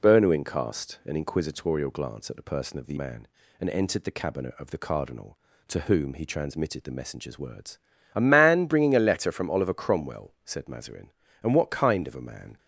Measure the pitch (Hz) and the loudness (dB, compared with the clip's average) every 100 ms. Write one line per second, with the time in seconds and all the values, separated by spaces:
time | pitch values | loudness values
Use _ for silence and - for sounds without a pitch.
0 | 107 110 98 78 71 71 58 - - - | 10 8 8 2 0 -4 -4 -6 -10 -12
1 | - 78 78 92 78 73 85 78 69 71 | -6 -4 -2 -2 -2 -4 -2 -2 -2 -4
2 | 67 53 - - - 71 67 71 64 71 | -8 -8 -12 -12 -6 -6 -6 -10 -8 -8
3 | 69 58 55 _ _ _ 90 95 95 104 | -6 -10 -18 _ _ _ -4 0 0 -2
4 | - - 82 67 64 - 69 - - 76 | -4 -6 -6 -6 -10 -12 -12 -10 -2 -2
5 | 65 60 50 _ _ _ _ 87 - 92 | -2 -10 -14 _ _ _ _ -6 2 2
6 | 69 67 78 80 73 80 78 78 - 64 | 2 -6 -8 -6 -6 -4 -6 -6 -10 -10
7 | 64 60 - - 67 50 - - _ _ | -10 -12 -14 -12 -12 -12 -16 -18 _ _
8 | _ - 127 143 156 170 165 156 147 131 | _ 0 6 8 8 6 2 4 6 6
9 | 110 92 90 - 90 95 95 92 - 92 | 4 2 -2 -4 -2 0 0 -2 0 0
10 | 69 53 50 _ - - 67 60 58 50 | 0 -12 -16 _ -12 -10 -10 -12 -12 -16
11 | 50 _ _ _ 113 143 - - 131 101 | -20 _ _ _ 2 4 2 2 4 4
12 | 69 65 58 52 50 53 | 0 -8 -12 -14 -16 -20